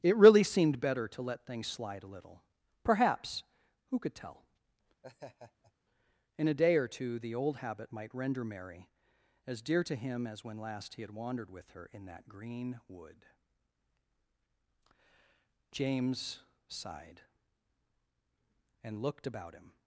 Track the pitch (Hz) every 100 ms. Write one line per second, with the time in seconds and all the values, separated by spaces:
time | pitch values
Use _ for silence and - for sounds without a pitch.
0 | 175 220 208 208 185 196 160 127 139 131
1 | 110 - 123 120 - 117 107 - 110 98
2 | 98 98 87 85 _ _ _ _ - 208
3 | 233 - - - - _ _ _ _ 247
4 | - - 90 - _ _ _ _ _ _
5 | - - 135 _ 117 _ _ _ _ _
6 | _ _ _ - 156 143 165 165 123 -
7 | 127 117 117 117 143 135 123 107 113 110
8 | 110 127 131 131 113 98 92 87 92 _
9 | _ _ _ _ - 117 117 170 170 135
10 | 131 123 120 107 117 107 110 104 - -
11 | 104 107 117 123 101 92 - 90 87 104
12 | 95 85 - 98 117 120 123 120 - 92
13 | 80 - - _ _ _ _ _ _ _
14 | _ _ _ _ _ _ _ _ _ _
15 | _ _ _ _ _ _ _ - 135 131
16 | 127 127 - - _ _ _ - 98 76
17 | 82 87 _ _ _ _ _ _ _ _
18 | _ _ _ _ _ _ _ _ 117 107
19 | 135 - 135 110 85 - 85 _